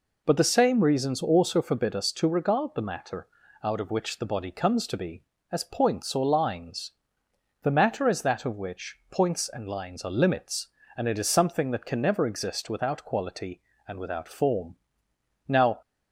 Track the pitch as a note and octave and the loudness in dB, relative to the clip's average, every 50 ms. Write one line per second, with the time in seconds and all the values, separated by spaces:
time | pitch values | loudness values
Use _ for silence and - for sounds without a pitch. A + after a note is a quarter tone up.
0 | _ _ _ _ _ - D3 D#3 D#3+ - - A#3 B3 B3 B3+ A#3 F3 D3 D3 C3+ | _ _ _ _ _ 2 4 4 4 4 6 4 4 6 6 6 6 6 4 4
1 | B2+ C#3 C3 - - - D#3+ F3 F3 - - F3 - - D3+ B2 - G#2+ F#2+ G2 | 2 -2 -2 -2 2 4 4 4 4 4 0 0 0 0 0 0 0 -2 -2 -2
2 | - - - - - D#3+ E3 F3 D#3+ - G#3+ B3+ D4+ C4+ _ - A2 G2+ F2 - | -4 -4 -2 0 0 2 0 0 2 2 2 2 0 -2 _ -6 -4 -4 -6 -8
3 | - - - F2 D#2+ _ _ _ _ _ _ _ - G#2+ A2 G#2+ G2+ F2 A2 A2 | -8 -10 -10 -10 -10 _ _ _ _ _ _ _ -4 -2 -2 -2 -4 -2 -4 -4
4 | - - - _ A#2+ G#2 G#2+ F#2+ F2+ F#2 - - - G3 A#3+ A#3 - - - - | -4 -4 -6 _ -4 -2 -2 -4 -4 -6 -6 0 0 2 2 2 -2 -4 -6 -6
5 | F#2+ E2+ E2 E2+ _ _ _ _ _ _ - E3+ - _ - - C4+ A3+ B2 - | -6 -8 -8 -14 _ _ _ _ _ _ -6 -6 -6 _ 0 2 2 2 2 0
6 | - - - C3+ C3 C#3 D3 D#3 D#3+ B2 F#2 E2+ E2+ E2 F2 - - - _ _ | -6 -6 -4 -2 0 2 2 2 0 -2 -4 -6 -10 -14 -14 -14 -14 -14 _ _
7 | _ _ _ _ _ _ _ _ _ _ _ _ - D3 C#3 D3 F#3 A3+ A3+ - | _ _ _ _ _ _ _ _ _ _ _ _ -2 2 4 4 4 4 2 0
8 | C#4 B3 F#3 - - C#3 A#2+ - - C3+ G#2+ G2+ G2 F2+ F2+ - - - - _ | 0 0 0 2 0 0 0 0 -2 -6 -4 -4 -6 -6 -6 -8 -12 -14 -16 _
9 | _ _ - - F#3 F3+ E3+ - - - - A#2 A2 G2 G2 G2 F#2 F2+ F2+ F2+ | _ _ 0 2 2 2 2 -4 -6 -8 -8 -10 -8 -6 -6 -6 -8 -10 -12 -8
10 | - F#2 F#2 A2+ E3+ F#3 D3+ - _ - - - - _ _ _ _ _ - - | -6 -4 2 4 4 4 2 0 _ -8 -8 -8 -8 _ _ _ _ _ -8 -4
11 | B2 A#2 A2 G#2 G2+ - - E3+ F3 E3+ - - C#3+ C3 B2 A2+ - - C3+ A#2 | -2 -2 -2 -2 -2 2 2 2 2 2 0 -2 -2 -2 -4 -6 -4 -4 -2 0
12 | B2 - G#3 - D#3 A#2 G#2 - - F#2+ - - - - A2 G#2 B2 C3 D3 - | 0 0 0 0 -2 -2 -2 -4 -6 -6 -6 -8 -6 -6 -6 -4 -2 -4 -4 -6
13 | - - - G#2 F#2 F2+ - - G#2 F#2 F2 _ _ _ _ _ _ - G2 F#2 | -6 -4 -4 -4 -4 -4 -8 -8 -10 -10 -10 _ _ _ _ _ _ -12 -10 -10
14 | F#2 F2 F2+ E2 E2 - - - C#3+ C#3+ B2 F#2+ E2+ E2 F2 _ _ _ _ _ | -6 -6 -6 -8 -8 -12 -2 0 2 2 2 0 -4 -8 -16 _ _ _ _ _
15 | _ _ _ _ _ _ _ _ _ - C3+ C3 B2+ A#2+ A2 - _ _ _ _ | _ _ _ _ _ _ _ _ _ 2 4 4 4 4 2 -2 _ _ _ _
16 | _ _ | _ _